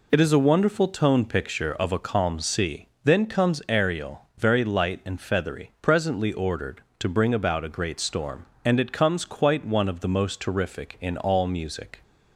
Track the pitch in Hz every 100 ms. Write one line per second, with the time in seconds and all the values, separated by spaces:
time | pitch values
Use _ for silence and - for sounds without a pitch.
0 | _ 143 160 151 139 165 202 202 185 -
1 | 147 131 117 95 - - 78 - 90 90
2 | - 104 90 80 - - 90 73 - _
3 | 135 190 220 - 180 147 - 110 95 82
4 | 69 73 _ _ 113 123 110 98 87 92
5 | - 92 - 98 80 65 - _ - 165
6 | 160 101 107 95 95 82 69 - _ _
7 | 101 90 113 117 95 80 80 80 85 73
8 | - 90 73 64 - _ 120 123 127 -
9 | 156 175 - - 147 151 107 107 98 87
10 | 92 95 98 - - 95 90 - 71 -
11 | 90 87 98 95 92 87 78 - - -
12 | _ _ _